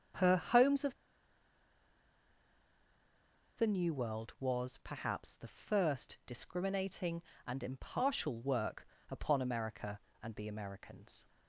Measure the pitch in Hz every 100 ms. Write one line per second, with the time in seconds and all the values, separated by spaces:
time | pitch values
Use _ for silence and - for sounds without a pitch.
0 | _ - 180 180 - 240 269 277 285 -
1 | _ _ _ _ _ _ _ _ _ _
2 | _ _ _ _ _ _ _ _ _ _
3 | _ _ _ _ _ - 220 190 175 143
4 | 117 110 113 - 131 123 127 - - 143
5 | 123 101 - - - - - 208 170 135
6 | - - - - - 180 190 196 190 -
7 | 175 170 - - - 131 120 135 - -
8 | 262 - 151 117 127 123 107 - - -
9 | - 131 - 139 127 120 110 - 107 104
10 | _ _ 117 107 104 104 101 98 - -
11 | 104 - - _